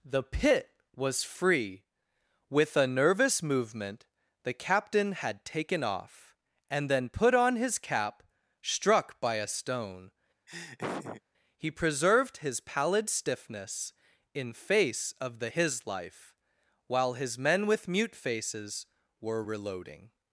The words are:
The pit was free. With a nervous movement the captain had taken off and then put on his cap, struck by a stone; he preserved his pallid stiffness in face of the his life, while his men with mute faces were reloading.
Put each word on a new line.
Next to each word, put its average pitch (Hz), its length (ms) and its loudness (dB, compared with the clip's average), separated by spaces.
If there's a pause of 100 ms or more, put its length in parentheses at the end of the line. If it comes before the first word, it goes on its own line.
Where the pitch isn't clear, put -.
The 135 200 -2
pit - 460 2 (260)
was 131 280 -2
free. 127 600 0 (680)
With 147 260 2
a 139 120 6
nervous 170 560 4
movement 113 640 -2 (360)
the 127 100 -4
captain 202 580 0
had 120 340 -6
taken 160 380 -4
off - 520 -6 (360)
and 143 180 -2
then 131 200 2
put 240 260 4
on 247 200 4
his 233 220 -2
cap, 107 460 -4 (380)
struck - 600 2
by 117 140 0
a 107 100 -2
stone; 98 680 -6 (1500)
he 156 160 -6
preserved 170 640 2
his 135 240 -6
pallid 190 480 0
stiffness - 840 -6 (400)
in 123 200 -8
face 190 680 0
of 123 200 -8
the 113 100 -4
his 143 400 0
life, 92 500 -10 (500)
while 127 280 0
his 120 240 -4
men 165 280 2
with 214 220 0
mute 208 260 0
faces 110 720 -6 (360)
were 110 200 -2
reloading. 101 680 -8 (220)